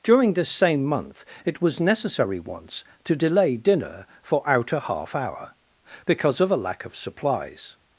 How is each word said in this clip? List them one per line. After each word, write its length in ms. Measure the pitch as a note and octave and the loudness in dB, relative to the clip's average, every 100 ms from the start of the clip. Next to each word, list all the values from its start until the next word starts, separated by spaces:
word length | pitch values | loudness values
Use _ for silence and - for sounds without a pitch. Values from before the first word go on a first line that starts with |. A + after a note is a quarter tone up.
During 300 | - B3 A#3 | 4 4 4
this 160 | F3 D#3+ | 2 -2
same 340 | - F3+ D3 | 2 2 2
month, 420 | C#3 C#3 C#2 - - - | 0 -2 -6 -18 -20 -8
it 160 | - D#3 | -6 0
was 180 | F3 C3+ | -2 2
necessary 600 | F3 A3 G3 - G#2 F#2 | 0 0 -2 -2 -2 -2
once 440 | E2+ E2+ D#2+ - - _ | -8 -14 -14 -18 -18 _
to 120 | - | -4
delay 400 | D#3 D#3+ F#3 F3 A#2+ | 0 2 2 2 2
dinner 500 | G3 F#3 F2 F2+ - - | 2 2 0 -12 -20 -20
for 240 | - D3 C#3+ | -2 0 4
out 240 | C3 A#2 | 2 2
a 60 | D3+ | -4
half 340 | - E2 D#2 | -2 -6 -4
hour, 400 | D3 A#2+ - - _ _ _ _ - - | -6 -6 -8 -16 _ _ _ _ -8 -2
because 340 | E3 D3+ C3+ | 2 2 2
of 100 | F#3 | 0
a 60 | D#3+ | 0
lack 300 | F#2 F2+ - | -2 -8 -12
of 100 | - | -12
supplies. 800 | - - C#3+ A2+ C#2+ C#2 - _ _ | -12 -6 -4 -4 -6 -16 -20 _ _